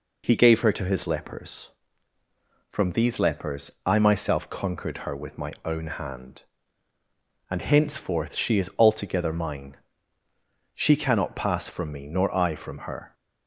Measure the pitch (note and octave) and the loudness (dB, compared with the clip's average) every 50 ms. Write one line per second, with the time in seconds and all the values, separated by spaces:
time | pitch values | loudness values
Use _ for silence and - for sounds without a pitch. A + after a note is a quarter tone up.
0 | _ _ _ _ - - A#2 - B2 A#2+ A#2 A2 - A2 F#2+ - G2 F2+ G2 F2+ | _ _ _ _ 0 0 4 6 8 8 8 6 4 0 0 2 0 0 0 0
1 | - F2 D#2+ D2+ - - - - E2+ - - - - - _ _ _ _ _ _ | 0 -2 -4 -4 -4 -10 -14 -12 -10 -10 -10 -10 -10 -12 _ _ _ _ _ _
2 | _ _ _ _ _ _ _ _ _ _ _ _ _ _ - - G2 F2+ F2 A2+ | _ _ _ _ _ _ _ _ _ _ _ _ _ _ -2 0 0 0 2 0
3 | A#2 A#2+ - - G2 E2 D#2 - - D#2 C#2+ C#2 - - _ _ _ F2+ G2 G#2+ | 2 2 2 2 2 0 0 -2 -6 -6 -6 -4 -6 -10 _ _ _ 2 2 4
4 | G#2+ G#2+ G#2 - - - F2+ D#2 - - - - - F#2 F2 - - E2 D2 - | 6 4 4 4 2 2 0 0 -2 -6 -8 -4 -4 -4 -4 -4 -6 -8 -8 -6
5 | - D#2 C#2+ C#2 C#2+ C#2+ - - D2 D2 - - - E2 D#2+ D#2+ D#2+ D#2+ - - | -8 -6 -6 -6 -8 -10 -8 -8 -8 -8 -8 -8 -6 -4 -4 -4 -4 -8 -8 -6
6 | D#2 C#2 C2 B1+ B1+ C2 - - - _ _ _ _ _ _ _ _ _ _ _ | -6 -8 -8 -10 -12 -16 -18 -20 -20 _ _ _ _ _ _ _ _ _ _ _
7 | _ _ _ _ _ _ _ _ _ _ F#2 F2+ - - C#3+ D3+ D#3 D3 - - | _ _ _ _ _ _ _ _ _ _ -6 -4 0 4 4 4 4 2 -2 -4
8 | - - F2 E2 D#2 D#2+ - - - - A#2 G2+ F#2 - - - A#2 A2 G#2+ - | -2 -4 -2 -2 -4 -4 -4 -6 0 2 2 2 2 0 2 6 6 6 6 2
9 | G#2 F#2+ - F2+ D#2+ D#2+ D#2+ E2+ E2 D#2 D2 C#2 C2+ C#2 C#2 _ _ _ _ _ | -4 -2 -2 -2 0 0 -2 -2 -4 -4 -6 -8 -10 -14 -18 _ _ _ _ _
10 | _ _ _ _ _ _ _ _ _ _ _ _ _ _ _ - - - D3+ - | _ _ _ _ _ _ _ _ _ _ _ _ _ _ _ -4 2 2 2 2
11 | - C3 B2 G#2 F#2 - - - - G#2 F#2 F2 - - - - E2+ D2+ D2 C#2+ | 4 0 2 2 2 -2 -4 -4 -2 -2 0 0 -2 -4 -4 -6 -6 -6 -6 -8
12 | C#2+ D2 D#2 F#2 F#2+ F#2+ - F#2 F2+ E2+ D#2+ D#2 - D#2 C#2+ C#2+ - - C#2 - | -10 -4 0 0 0 0 2 0 0 0 -2 -6 -10 -12 -12 -10 -10 -8 -10 -10
13 | - - _ _ _ _ _ _ _ | -10 -16 _ _ _ _ _ _ _